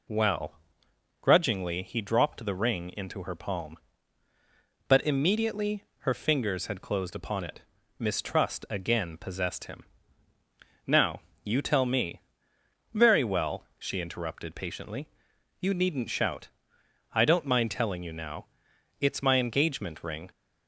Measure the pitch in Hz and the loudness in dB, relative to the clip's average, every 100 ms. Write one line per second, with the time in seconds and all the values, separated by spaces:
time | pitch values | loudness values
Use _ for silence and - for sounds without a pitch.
0 | - 107 107 87 78 - _ _ _ _ | -2 2 4 2 -4 -10 _ _ _ _
1 | _ _ - 170 156 98 90 87 92 120 | _ _ 6 6 6 -2 -2 -4 -4 -6
2 | 101 113 147 - 104 92 117 95 90 104 | 2 2 2 0 -4 0 0 0 -4 -6
3 | 95 98 90 87 - 92 78 78 _ _ | -6 -6 -6 -6 -4 -4 -4 -14 _ _
4 | _ _ _ _ _ _ _ _ _ 135 | _ _ _ _ _ _ _ _ _ 4
5 | 151 139 156 214 220 208 208 208 _ _ | 4 2 2 2 -2 -2 -4 -4 _ _
6 | - 131 - 147 110 92 - 95 - 101 | -4 -2 0 2 0 -2 -4 -8 -2 -2
7 | 90 - - 101 87 - _ _ _ _ | -2 -6 -4 -4 -4 -10 _ _ _ _
8 | 110 - - 160 139 - - 104 92 117 | -2 -2 0 2 2 -4 -6 -6 2 2
9 | 85 80 - 92 90 - - - - _ | 0 -6 -8 -2 -2 -4 -12 -14 -16 _
10 | _ _ _ _ _ _ - _ - 147 | _ _ _ _ _ _ -20 _ 2 4
11 | 95 - _ _ 104 120 - 143 127 131 | 4 -2 _ _ -2 -2 2 2 2 0
12 | 87 - _ _ _ _ _ _ _ 208 | -2 -8 _ _ _ _ _ _ _ 4
13 | 233 190 117 92 78 92 _ _ - 95 | 6 6 4 2 0 -4 _ _ -6 -4
14 | 85 90 82 - 82 - 90 - 80 110 | -4 -4 -6 -6 -10 -6 -8 -8 -8 -8
15 | 156 _ _ _ _ _ 185 180 180 147 | -10 _ _ _ _ _ -4 0 0 0
16 | 113 - 101 71 - _ _ _ _ _ | -4 0 0 -2 -12 _ _ _ _ _
17 | _ 110 117 170 143 123 113 - 113 90 | _ 2 4 2 2 0 0 0 -2 -2
18 | 87 80 80 78 - _ _ _ _ _ | -6 -8 -8 -8 -12 _ _ _ _ _
19 | 139 - 139 131 123 131 160 - 92 78 | -2 0 2 2 2 0 0 -2 -8 -6
20 | 82 78 90 _ _ _ | -8 -8 -10 _ _ _